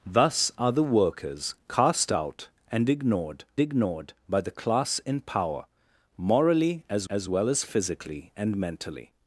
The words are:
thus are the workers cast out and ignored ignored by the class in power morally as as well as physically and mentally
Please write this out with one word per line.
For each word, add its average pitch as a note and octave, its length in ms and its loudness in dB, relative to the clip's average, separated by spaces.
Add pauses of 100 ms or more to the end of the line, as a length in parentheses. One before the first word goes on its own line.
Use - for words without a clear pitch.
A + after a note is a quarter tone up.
thus A#2 520 2
are A#2+ 140 2
the D3 120 2
workers F2 720 2 (140)
cast - 420 2
out D#2 380 -4 (220)
and A#2 180 2
ignored G#2 540 0 (160)
ignored A2 520 0 (160)
by F#2+ 120 2
the F#2+ 100 -8
class A#2 500 -2
in C3+ 200 -4
power D#2+ 440 -4 (520)
morally D#3+ 720 2
as G2+ 200 -2
as G2+ 200 -4
well F#2+ 200 0
as C#3 160 -2
physically D#2+ 720 -6
and G#2 200 -2
mentally E2 560 -6 (140)